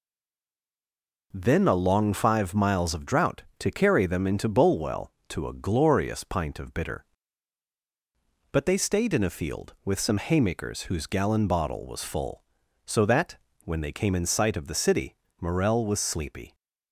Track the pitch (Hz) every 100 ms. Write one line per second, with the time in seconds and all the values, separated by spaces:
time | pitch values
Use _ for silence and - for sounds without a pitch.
0 | _ _ _ _ _ _ _ _ _ _
1 | _ _ _ 98 92 151 185 90 90 98
2 | 107 95 117 110 92 101 101 95 87 82
3 | 73 139 165 - - _ 98 - 202 170
4 | 92 90 95 101 117 104 175 110 71 50
5 | 50 _ _ - 65 65 78 113 156 120
6 | 67 55 - 95 76 69 67 - 82 57
7 | _ _ _ _ _ _ _ _ _ _
8 | _ _ _ _ _ 139 - 190 - 208
9 | 233 151 92 - 80 52 - - - 98
10 | - 104 - 160 104 78 60 57 - 85
11 | - 95 101 110 101 87 73 55 64 55
12 | - 78 64 50 _ _ _ _ - -
13 | 104 127 175 - _ _ - 80 76 -
14 | 107 92 87 - 110 90 69 80 - 185
15 | 67 _ _ _ 85 90 98 113 107 104
16 | - 85 71 65 57 _ _ _ _